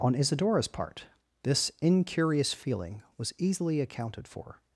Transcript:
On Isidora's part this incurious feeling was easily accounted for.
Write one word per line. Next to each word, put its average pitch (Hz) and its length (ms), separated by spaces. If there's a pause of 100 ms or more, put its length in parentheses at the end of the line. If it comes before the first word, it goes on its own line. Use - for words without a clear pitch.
On 127 140
Isidora's 156 520
part - 380 (380)
this - 360
incurious 165 720
feeling 101 500 (160)
was 117 180
easily 170 440
accounted 120 460
for. - 320 (160)